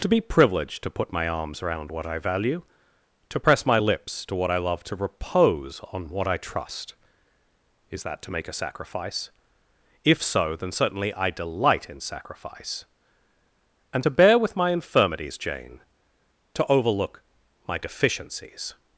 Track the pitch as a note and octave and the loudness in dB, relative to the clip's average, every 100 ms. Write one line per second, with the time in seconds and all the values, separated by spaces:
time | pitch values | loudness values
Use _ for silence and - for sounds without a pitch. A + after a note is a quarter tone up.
0 | F3+ A3+ - - C3 F2+ C#2+ - - - | 4 2 4 4 6 4 -4 -6 -6 -4
1 | - E2+ E2 E2 D#2 D2 F2 E2 D2+ D#2+ | -4 -2 -2 -2 -4 -6 -4 -4 -6 -6
2 | D#2+ E2 F#2 F#2+ A2+ E3+ - _ _ _ | -6 -4 -2 0 0 -4 -10 _ _ _
3 | _ _ _ - - C#3+ - A2+ G#2+ F2+ | _ _ _ 2 4 4 4 4 4 0
4 | - - - F#2 F2+ F2+ F2 E2+ - F#2 | -2 -12 -6 -2 0 0 0 -2 -6 -6
5 | G2 _ - F3+ D3+ D#2 C2+ - - F#2+ | -6 _ -2 4 6 4 -6 -14 -12 -10
6 | E2 F#2 F#2 F2 - - - - - - | -6 -4 -2 -2 -4 -6 -6 -12 -14 -20
7 | _ _ _ _ _ _ _ _ _ E2 | _ _ _ _ _ _ _ _ _ -10
8 | E2 D2+ - F2 D#2 - D#2 - F#2 F#2 | -8 -10 -6 -8 -6 -8 -8 -8 -10 -8
9 | F#2 - - _ _ _ _ _ _ _ | -6 -8 -10 _ _ _ _ _ _ _
10 | D3 D#3+ - G2+ D#2+ D#2+ F#2 - A2+ G2 | 2 2 2 0 0 -2 -6 -2 -2 0
11 | G2+ - F#2+ F2+ E2+ E2 C#3 G2 - C#2 | -4 -2 -4 -2 -8 0 2 2 -2 -12
12 | - - - - - - - - - _ | -10 -12 -12 -14 -14 -14 -12 -12 -14 _
13 | _ _ _ _ _ _ _ _ _ C3 | _ _ _ _ _ _ _ _ _ 0
14 | D3 C3 F#3+ A#3+ A3 F#3 F3+ F3 - C3+ | 0 6 8 8 2 0 0 0 2 4
15 | F#2+ D#2 D2 - E2+ C#2 B1 A#1+ _ _ | 4 0 -8 -6 -6 -6 -10 -20 _ _
16 | _ _ _ _ _ - D#3 C#3 A#2 G2+ | _ _ _ _ _ -4 4 4 4 0
17 | F#2+ - _ _ _ _ - E2 - - | -2 -6 _ _ _ _ -8 -6 -8 0
18 | C3 - C#2 - - - - - _ | 0 0 -10 -14 -16 -14 -14 -14 _